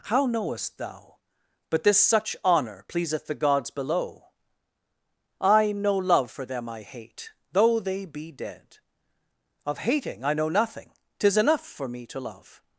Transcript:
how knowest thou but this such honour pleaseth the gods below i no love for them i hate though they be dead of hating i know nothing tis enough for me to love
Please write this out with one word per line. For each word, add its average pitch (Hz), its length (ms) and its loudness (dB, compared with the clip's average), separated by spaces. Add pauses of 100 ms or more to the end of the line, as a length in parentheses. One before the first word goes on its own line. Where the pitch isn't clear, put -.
how 269 200 2
knowest 214 540 -2
thou 104 380 -10 (520)
but 160 140 2
this 208 160 6
such - 440 2
honour 127 440 2
pleaseth 156 400 -4
the 151 80 -4
gods 143 340 2
below 139 600 -4 (1120)
i 214 320 4
no 202 240 0
love 175 340 2
for 135 160 -8
them 120 240 -6
i 113 140 -10
hate - 480 -16 (220)
though 226 260 4
they 190 260 -4
be 160 260 -12
dead 107 480 -12 (880)
of 147 140 -4
hating 165 460 -2
i 147 80 0
know 156 160 0
nothing 208 420 -2 (280)
tis 202 180 4
enough 262 280 2
for - 220 -8
me 123 200 -10
to - 120 -8
love 101 420 -12 (180)